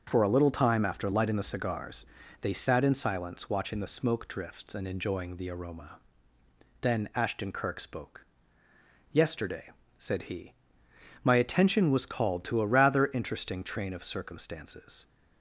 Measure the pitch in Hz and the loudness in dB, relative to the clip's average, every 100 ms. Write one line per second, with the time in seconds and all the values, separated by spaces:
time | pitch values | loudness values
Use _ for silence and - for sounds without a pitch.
0 | - 120 101 127 147 - 123 113 101 - | 2 4 4 6 4 4 2 4 0 -2
1 | 101 104 110 107 - 98 95 90 - - | 0 2 2 0 -2 -4 -4 -6 -8 -12
2 | - - - - 104 95 - 127 139 135 | -14 -20 -20 -8 -4 -2 2 4 4 2
3 | 110 95 87 - - 98 - 107 95 - | 0 -2 -6 -10 -4 -4 -2 -6 -6 -2
4 | 123 117 - - 85 - - 104 95 92 | 0 0 -4 -8 -8 -12 -12 -8 -6 -4
5 | 104 95 90 90 90 87 87 85 80 - | -2 -2 -4 -8 -8 -6 -8 -12 -14 -20
6 | _ _ _ _ _ _ - _ 127 113 | _ _ _ _ _ _ -20 _ 0 0
7 | 104 120 117 - 98 - 95 - - 80 | 0 -2 -2 -2 -6 -4 -6 -6 -10 -12
8 | 71 - _ _ _ _ _ _ _ _ | -12 -20 _ _ _ _ _ _ _ _
9 | _ 147 160 - 98 85 - - _ _ | _ 2 2 0 -4 -6 -10 -20 _ _
10 | - 95 - 87 87 _ _ _ _ - | -4 -4 -4 -10 -10 _ _ _ _ -20
11 | - - 123 123 123 - 190 - 165 135 | -20 -2 4 4 4 4 6 6 4 4
12 | - - 110 90 - 113 104 127 139 135 | 0 0 0 0 0 0 4 6 6 6
13 | 139 127 - 107 - 92 - - 98 90 | 2 0 -4 -6 -6 -6 -6 -6 -6 -6
14 | - - - - - 80 71 - - - | -6 -8 -8 -10 -10 -10 -12 -14 -12 -14
15 | - _ _ _ | -14 _ _ _